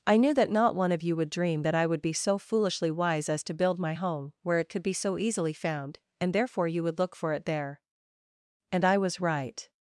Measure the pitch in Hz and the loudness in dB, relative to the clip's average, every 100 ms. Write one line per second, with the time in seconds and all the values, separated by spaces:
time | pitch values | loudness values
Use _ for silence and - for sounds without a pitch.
0 | - 214 269 277 214 214 233 185 185 175 | 4 4 4 4 2 4 2 2 0 0
1 | 170 165 156 175 175 156 156 165 165 165 | 0 -2 -2 0 0 0 0 2 2 0
2 | 165 160 - 196 - 220 202 - 165 160 | -2 -2 -2 -2 0 0 0 0 -2 0
3 | 175 156 151 156 - 160 180 180 165 165 | 0 0 -2 -4 -4 0 0 2 -4 -2
4 | 185 156 139 _ 175 170 165 196 180 185 | -4 -4 -8 _ -2 0 0 -4 -4 -2
5 | 202 185 220 214 160 156 170 151 139 - | -4 -2 -2 0 -2 -2 -4 -4 -8 -14
6 | _ _ 180 185 156 - 170 170 165 160 | _ _ 0 0 0 0 0 0 -2 -2
7 | 180 - 165 147 - 156 143 143 _ _ | -4 -2 -4 -2 -2 -4 -4 -10 _ _
8 | _ _ _ _ _ _ _ 185 185 196 | _ _ _ _ _ _ _ 2 4 4
9 | 185 180 175 151 135 - - _ | 2 0 -2 -2 -4 -10 -18 _